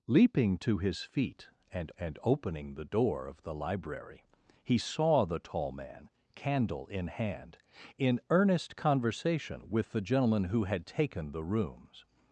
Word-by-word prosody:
Leaping 125 - +6
to 105 +2 0
his 95 -4 -1
feet, - - -3 0.2
and - - -6
and - - -7
opening 75 -3 -1
the 80 - -9
door 70 -2 +1
of 70 - -14
the 80 - -7
library, 80 +1 -6 0.4
he 125 - +3
saw 155 +1 +3
the 80 -2 -3
tall 65 - -4
man, 70 +1 -13 0.3
candle 135 -7 -1
in 95 -4 -5
hand, 105 +2 -6 0.4
in 125 -3 +3
earnest 180 0 +4
conversation 140 - 0
with 110 +2 -1
the 110 - 0
gentleman 110 -3 +3
who 110 +4 +1
had 95 -3 -2
taken 100 - -2
the 80 +1 -6
rooms. 90 - -4
105 Hz, 150 wpm, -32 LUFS, 85-130 Hz, 0.4 s, Leaping